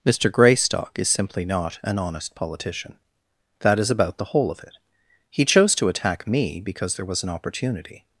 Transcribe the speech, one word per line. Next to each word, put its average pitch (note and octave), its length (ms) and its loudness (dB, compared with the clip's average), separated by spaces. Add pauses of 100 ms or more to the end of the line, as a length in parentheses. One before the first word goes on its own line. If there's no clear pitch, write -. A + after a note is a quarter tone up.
"Mister - 260 2
Greystock - 680 4
is - 120 -2
simply F#2+ 360 -2
not F2+ 380 -4
an G2+ 160 -2
honest E2 360 -8
politician. - 640 -8 (600)
That G#2 180 4
is G#2+ 140 0
about G2 260 0
the - 160 -8
whole C#3 160 2
of - 120 -8
it. - 160 -20 (520)
He - 160 0
chose G3 300 4
to G#2 140 0
attack - 380 -4
me G#2+ 320 -2
because F#2 360 -6
there F#2+ 100 -10
was F#2 160 -6
an F#2 80 -6
opportunity. - 800 -8 (120)